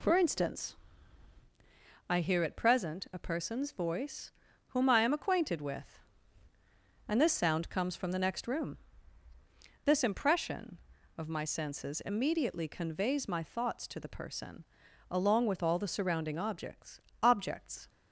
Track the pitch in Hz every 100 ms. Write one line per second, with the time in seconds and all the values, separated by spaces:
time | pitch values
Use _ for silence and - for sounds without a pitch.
0 | - 359 339 - 175 - - - - -
1 | - - - - - _ - - - -
2 | - 180 160 180 165 - 226 254 180 165
3 | - 175 - 170 - 240 285 - 170 175
4 | 285 - - _ _ _ _ 254 262 233
5 | 233 294 - 370 311 160 143 135 - -
6 | - _ _ - - _ _ _ _ _
7 | - 214 320 - 170 156 170 - 180 -
8 | 175 185 185 - - 277 190 - - -
9 | - - - - - _ - _ - 294
10 | 226 190 277 233 - 147 - 175 - -
11 | - - 156 160 156 - 151 143 139 156
12 | - 208 277 330 247 175 160 - 165 156
13 | 214 285 - 170 160 - 240 - - -
14 | - - - - - 87 - _ - -
15 | - 180 196 220 240 185 165 175 196 -
16 | 185 165 156 151 208 175 - - - -
17 | _ - 233 226 175 - - - - _
18 | _